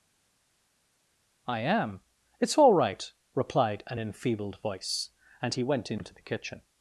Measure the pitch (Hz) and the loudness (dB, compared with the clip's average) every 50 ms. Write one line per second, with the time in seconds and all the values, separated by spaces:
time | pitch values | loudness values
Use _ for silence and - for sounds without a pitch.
0 | _ _ _ _ _ _ _ _ _ _ _ _ _ _ _ _ _ _ _ _ | _ _ _ _ _ _ _ _ _ _ _ _ _ _ _ _ _ _ _ _
1 | _ _ _ _ _ _ _ _ _ - 123 113 113 147 208 233 156 110 98 92 | _ _ _ _ _ _ _ _ _ -6 -4 -2 0 0 0 0 0 -4 -6 -12
2 | _ _ _ _ _ _ _ _ 247 - - - 294 262 202 160 131 101 92 - | _ _ _ _ _ _ _ _ -4 0 6 8 8 8 8 6 4 2 0 -4
3 | - - _ _ _ _ _ 139 123 - - 147 123 107 104 98 - - 127 113 | -10 -14 _ _ _ _ _ -2 -2 2 2 2 2 2 0 -6 -8 -8 -8 -6
4 | 110 107 98 - - 131 113 101 104 101 95 - - 110 95 95 - - - - | -6 -6 -8 -4 -2 -2 -2 -2 -4 -8 -10 -6 -6 -6 -6 -6 -6 -6 -6 -6
5 | - - _ _ _ - - _ - 120 - 127 123 123 147 123 98 - 117 104 | -6 -10 _ _ _ -20 -10 _ -6 -4 -2 -2 0 0 0 -2 -2 -4 -6 -6
6 | 87 - - - _ - 117 110 - - - - _ _ _ _ | -6 -12 -16 -20 _ -8 -8 -6 -6 -12 -14 -14 _ _ _ _